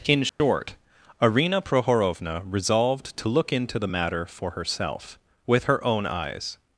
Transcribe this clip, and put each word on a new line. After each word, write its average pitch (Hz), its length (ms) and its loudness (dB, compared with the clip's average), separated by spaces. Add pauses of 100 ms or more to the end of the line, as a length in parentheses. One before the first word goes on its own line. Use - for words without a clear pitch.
In 143 160 4
short, 120 540 0 (440)
Arina 151 400 4
Prohorovna 98 800 0
resolved 110 720 0
to - 120 -4
look 151 240 0
into 127 240 -4
the 104 100 -2
matter 90 420 -2
for - 240 -8
herself, - 680 -6 (260)
with 123 200 4
her 143 180 2
own 110 240 2
eyes. 78 500 -6 (200)